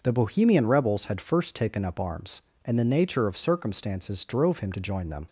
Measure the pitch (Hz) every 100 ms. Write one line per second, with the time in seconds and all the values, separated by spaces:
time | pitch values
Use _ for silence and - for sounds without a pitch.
0 | 127 120 110 185 233 185 110 139 120 104
1 | - 98 - 170 - - 110 107 95 85
2 | 92 82 - - _ _ - 117 117 143
3 | 180 135 107 92 - 170 107 98 107 95
4 | - 98 - 123 165 165 98 95 95 95
5 | 85 73 78